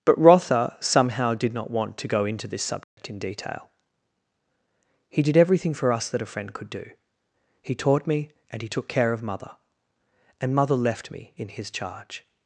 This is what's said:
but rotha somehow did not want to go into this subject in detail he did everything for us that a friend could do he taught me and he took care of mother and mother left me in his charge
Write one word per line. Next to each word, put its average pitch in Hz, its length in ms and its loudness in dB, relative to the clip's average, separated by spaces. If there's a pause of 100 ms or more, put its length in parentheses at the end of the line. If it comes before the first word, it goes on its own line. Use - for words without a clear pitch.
but - 160 6
rotha 160 600 6
somehow 123 560 2
did 117 180 -2
not 113 160 -8
want 107 280 -4
to - 100 -10
go 104 180 0
into 107 220 -6
this 104 160 -8
subject - 460 -10
in 104 100 -10
detail - 500 -10 (1400)
he - 140 -2
did 147 160 4
everything 170 380 4
for 123 180 0
us 117 160 -4
that 117 140 -4
a - 80 -12
friend 104 240 -10
could 104 160 -14
do - 220 -12 (680)
he - 140 -6
taught 143 320 0
me 151 260 -4 (180)
and 117 120 -8
he 113 60 -10
took 120 200 -6
care 117 260 0
of 113 100 -4
mother 104 340 -10 (840)
and 131 140 0
mother 139 220 4
left 120 340 -2
me - 240 -16
in 107 140 -10
his - 220 -12
charge - 560 -12 (200)